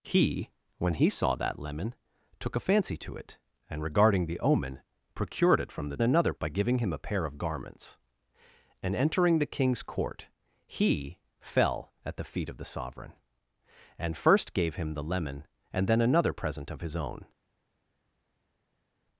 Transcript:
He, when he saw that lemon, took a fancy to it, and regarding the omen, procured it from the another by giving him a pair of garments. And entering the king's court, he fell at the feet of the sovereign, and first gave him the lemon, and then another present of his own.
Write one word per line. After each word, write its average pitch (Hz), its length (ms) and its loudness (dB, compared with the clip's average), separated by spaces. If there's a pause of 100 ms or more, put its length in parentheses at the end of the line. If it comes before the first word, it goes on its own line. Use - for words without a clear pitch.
He, 92 460 2 (280)
when 87 180 0
he 156 140 4
saw 65 260 0
that 57 240 -4
lemon, 76 360 -4 (440)
took - 160 -6
a 117 60 0
fancy 190 360 2
to - 180 -8
it, - 220 -14 (320)
and 78 140 -4
regarding 92 420 4
the 82 140 -4
omen, 85 420 0 (320)
procured 139 460 2
it - 120 -4
from 147 180 -4
the 71 120 -4
another 120 380 4
by 80 100 -2
giving 101 300 0
him 104 120 0
a 73 60 -2
pair 95 280 -2
of 71 120 -6
garments. 67 600 -8 (840)
And 92 140 0
entering 160 420 2
the 147 80 2
king's 127 380 0
court, - 460 -6 (360)
he 87 540 0 (200)
fell 71 520 0 (120)
at - 140 -8
the 87 60 -6
feet 85 260 -4
of 71 80 -12
the 71 80 -10
sovereign, 62 480 -10 (840)
and 82 200 -4
first - 360 2
gave 82 220 0
him 78 180 -4
the 73 100 -4
lemon, 76 420 -4 (260)
and 95 160 0
then 113 140 4
another 123 320 4
present 71 380 -6
of 73 100 -8
his 80 140 -4
own. 60 300 -4 (1900)